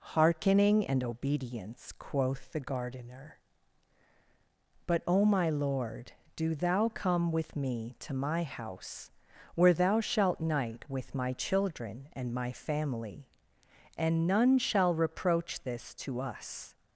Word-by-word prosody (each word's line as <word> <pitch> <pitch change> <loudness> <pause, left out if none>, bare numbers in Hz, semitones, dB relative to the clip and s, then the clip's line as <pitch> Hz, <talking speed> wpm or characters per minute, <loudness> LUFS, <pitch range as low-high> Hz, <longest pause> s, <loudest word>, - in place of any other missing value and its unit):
"Hearkening 195 +6 +4
and 135 -1 +1
obedience," 120 -3 -4
quoth 135 -1 -3
the 155 - -3
Gardener; 130 +1 -7 1.5
"but, 170 -1 +1
O 190 +4 +5
my 190 -5 +4
lord, 135 -6 -2 0.2
do 160 0 -1
thou 180 +8 +2
come 175 -5 0
with 160 0 -2
me 125 -4 -4
to - - -8
my 150 +6 -1
house, 115 - -9 0.4
where 180 +1 +8
thou 185 +6 +3
shalt 205 -5 +1
night 145 -6 -2
with 135 0 -6
my 125 -1 -1
children 135 - -2
and 125 -3 -5
my 125 0 -3
family 135 -3 -4 0.7
and 165 0 +2
none 235 +8 +5
shall 190 -7 +3
reproach 170 +1 0
this 120 -2 -7
to 130 -3 -6
us." 130 -4 -8
150 Hz, 125 wpm, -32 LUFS, 125-175 Hz, 1.5 s, where